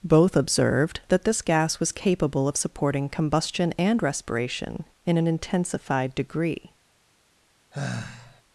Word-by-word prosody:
Both 175 +1 +6
observed 145 +2 +2
that 185 0 +3
this 220 0 +2
gas 160 -1 +2
was 165 - +1
capable 155 -8 0
of 145 - -1
supporting 140 -1 -1
combustion 160 +3 0
and 210 +7 +2
respiration 140 - -3 0.2
in 170 -2 +3
an 165 0 +2
intensified 160 -6 -2
degree. 155 +3 -4
160 Hz, 110 wpm, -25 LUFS, 140-175 Hz, 0.2 s, Both